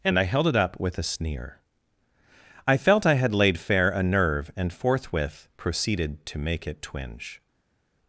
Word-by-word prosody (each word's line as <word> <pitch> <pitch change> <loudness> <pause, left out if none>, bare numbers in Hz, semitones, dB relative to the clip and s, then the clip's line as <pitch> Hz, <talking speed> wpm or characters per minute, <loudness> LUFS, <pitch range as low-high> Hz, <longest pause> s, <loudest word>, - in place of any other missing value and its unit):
And 90 - +4
I - - +4
held 135 - +1
it 160 - +2
up 90 0 +1
with 90 -1 -4
a - - -4
sneer. 75 -7 -6 1.1
I 135 0 +6
felt 200 +6 +4
I 155 -2 +6
had 125 -4 +1
laid 100 -4 +4
fair 95 -1 +3
a 100 -1 -2
nerve 85 -6 +1
and 90 -2 -3
forthwith 85 - -3
proceeded 85 -4 -3
to - - -8
make 80 +2 -4
it 75 - -9
twinge. - - -11
90 Hz, 170 wpm, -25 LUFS, 80-105 Hz, 1.1 s, I